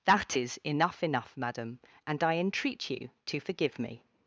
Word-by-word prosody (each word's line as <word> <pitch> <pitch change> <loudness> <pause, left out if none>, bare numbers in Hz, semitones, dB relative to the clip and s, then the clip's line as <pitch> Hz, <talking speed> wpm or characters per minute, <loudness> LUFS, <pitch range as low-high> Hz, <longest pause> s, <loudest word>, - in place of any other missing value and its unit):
"That 195 -4 +7
is 125 -2 0
enough 160 +5 +2
enough, 135 -8 0
madam, 120 -2 -5 0.2
and 150 +2 -1
I 165 0 +5
entreat 200 - 0
you 130 -2 -5 0.2
to 150 - -1
forgive 150 -8 -1
me." 115 0 -6
145 Hz, 170 wpm, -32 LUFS, 120-170 Hz, 0.2 s, That